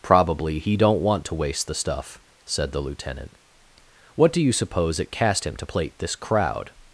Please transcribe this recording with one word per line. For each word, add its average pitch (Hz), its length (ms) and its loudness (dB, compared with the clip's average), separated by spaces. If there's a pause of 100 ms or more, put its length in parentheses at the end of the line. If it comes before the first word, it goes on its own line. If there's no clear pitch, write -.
"Probably 80 580 4
he 104 180 0
don't 107 240 4
want 98 240 0
to - 100 -6
waste 73 320 -4
the 76 80 -6
stuff," - 440 -6 (260)
said 69 260 -4
the 71 80 -4
lieutenant. 67 580 -10 (800)
"What 247 180 6
do 175 80 2
you 139 100 4
suppose 85 480 0
it - 120 -4
cast 107 340 0
him 76 120 -6
to - 80 -10
plate - 360 -4
this - 160 -6
crowd?" 87 560 -2 (220)